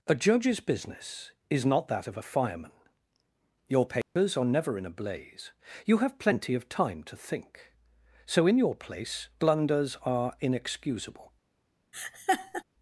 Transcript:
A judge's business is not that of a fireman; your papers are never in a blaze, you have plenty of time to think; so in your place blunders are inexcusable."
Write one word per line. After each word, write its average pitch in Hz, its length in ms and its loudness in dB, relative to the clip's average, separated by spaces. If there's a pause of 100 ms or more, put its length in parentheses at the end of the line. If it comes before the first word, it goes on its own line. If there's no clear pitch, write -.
A 160 80 4
judge's 233 440 2
business - 720 -6 (200)
is 139 120 0
not 135 260 2
that 104 180 -2
of 107 100 -10
a 107 60 -10
fireman; 92 480 -2 (960)
your 131 180 4
papers 175 540 0
are 127 80 2
never 127 320 0
in 95 80 -8
a 87 60 -10
blaze, - 640 -10 (340)
you 220 100 6
have 247 220 -2
plenty - 340 0
of 123 160 -4
time 95 360 -2
to - 100 -14
think; - 580 -10 (500)
so - 220 2
in 220 140 6
your 165 160 2
place - 540 -10 (100)
blunders 147 640 2
are 123 380 -2
inexcusable." - 920 -4 (1500)